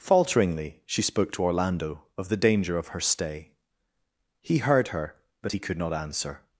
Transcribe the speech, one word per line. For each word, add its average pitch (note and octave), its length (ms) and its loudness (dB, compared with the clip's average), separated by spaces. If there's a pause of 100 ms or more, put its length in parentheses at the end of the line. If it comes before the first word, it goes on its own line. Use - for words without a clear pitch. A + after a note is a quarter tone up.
Falteringly F#2 840 2
she - 160 -2
spoke - 320 0
to F#2 100 -2
Orlando F2 600 -2 (100)
of F2+ 140 -8
the G#2+ 80 0
danger G2 400 2
of - 180 -6
her E2+ 60 -6
stay, D#2 500 -4 (880)
he D#3+ 200 0
heard B2+ 280 2
her, D#2 300 -6 (240)
but G2+ 120 -4
he G2 100 -4
could F2+ 180 -6
not E2 160 -2
answer. D2+ 480 -8 (180)